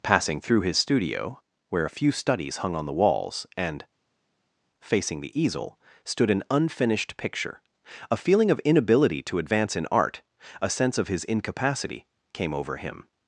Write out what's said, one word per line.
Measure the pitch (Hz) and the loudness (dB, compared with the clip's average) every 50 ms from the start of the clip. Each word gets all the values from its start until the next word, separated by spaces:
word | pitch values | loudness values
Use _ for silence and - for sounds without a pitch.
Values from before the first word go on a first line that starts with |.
| - | 4
Passing | - 101 90 - - 78 73 | 4 2 4 4 0 -4 -6
through | - - 117 107 | 0 2 2 2
his | 90 92 82 - | 2 2 0 -2
studio, | - - 139 131 92 71 53 50 53 101 131 - _ _ _ _ _ _ | 0 0 0 0 0 -2 -4 -4 -6 -8 -10 -12 _ _ _ _ _ _
where | 98 87 80 | -2 -2 -2
a | 73 - | -2 -2
few | - 147 147 | 0 0 0
studies | 139 - - - 131 98 76 69 - - | 0 0 -2 -2 -2 0 -2 -8 -6 -4
hung | - 92 85 | -4 -2 -2
on | 80 76 | -2 -4
the | 71 | -4
walls | 69 80 208 92 69 50 50 50 - - - _ - - | 0 2 4 4 4 0 -4 -6 -8 -10 -12 _ -6 -4
and, | 90 82 76 - - _ _ _ _ _ _ _ _ _ _ _ _ _ _ _ _ _ _ _ | -4 -4 -4 -8 -12 _ _ _ _ _ _ _ _ _ _ _ _ _ _ _ _ _ _ _
facing | - - 120 101 - - 85 73 | -2 0 0 0 0 -2 -6 -8
the | 71 - _ 147 | -8 -6 _ 0
easel, | 165 120 76 69 53 - - _ _ _ - _ _ | 0 0 0 -2 -8 -8 -12 _ _ _ -20 _ _
stood | - - - 123 104 | -10 0 2 2 4
an | 101 95 - _ | 4 0 2 _
unfinished | 131 143 160 160 - - 131 117 110 104 - - - | 2 2 2 0 0 0 2 2 2 0 -2 -8 -10
picture, | - - 110 - - - - - - _ _ _ _ _ - - - - - | -8 -8 -8 -6 -6 -8 -8 -10 -14 _ _ _ _ _ -20 -18 -18 -4 -4
a | 113 | -4
feeling | - - - 190 214 226 208 | 0 4 4 4 6 6 4
of | 151 - | 2 2
inability | - 147 160 160 117 98 113 135 151 110 82 69 - | 4 4 4 4 6 6 6 6 6 4 2 -2 -6
to | - - 87 | -4 -2 -2
advance | 80 - 110 107 107 - - | 0 2 2 2 2 0 -2
in | 85 80 - | -4 -2 2
art, | - 113 78 - - - _ _ _ _ - - - - | 2 2 2 2 -4 -10 _ _ _ _ -20 -20 -6 -4
a | 98 98 | -4 -4
sense | - - 127 127 - | 0 2 0 2 2
of | 120 95 - | 0 -2 0
his | 98 85 - | -2 -4 -2
incapacity, | - 113 107 - - - - 127 139 139 - - 73 60 - _ _ _ _ _ _ - | -2 -2 -2 -2 -4 -6 -2 -2 -2 -2 -4 -6 -8 -8 -10 _ _ _ _ _ _ -6
came | - 95 80 73 | -4 -2 -2 -2
over | 71 69 67 67 | -4 -4 -4 -8
him. | - - 71 50 50 50 _ _ _ _ | -8 -8 -10 -10 -10 -18 _ _ _ _